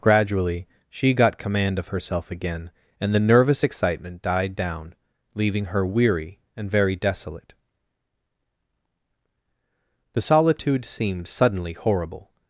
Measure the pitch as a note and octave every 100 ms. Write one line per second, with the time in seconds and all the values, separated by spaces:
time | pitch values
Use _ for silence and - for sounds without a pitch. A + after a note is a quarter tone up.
0 | A2 G#2+ G2+ G2 F2+ F2 - _ _ -
1 | C3+ B2+ A2+ - G#2 G2+ G2 F#2 - F#2+
2 | - G2 - E2+ F2 E2 E2+ _ _ _
3 | G2+ G#2 G#2+ A#2 B2+ C#3+ D3 - F2+ D#2+
4 | F2 F2+ F#2+ F#2 G2 F#2+ F2+ D#2+ D#2+ -
5 | _ _ _ G#2 G#2 G#2 F#2+ G2 F#2 G#2+
6 | A#2+ E2+ D#2+ G2 _ - G2+ G#2 G2 F#2
7 | G2+ F#2+ - D#2+ _ _ _ _ _ _
8 | _ _ _ _ _ _ _ _ _ _
9 | _ _ _ _ _ _ _ _ _ _
10 | _ A#2+ - D#3 D#3+ D#3 - C3+ - -
11 | G#2+ F2+ F2 - B2 F#2+ E2+ E2+ A2+ G2
12 | E2 - - _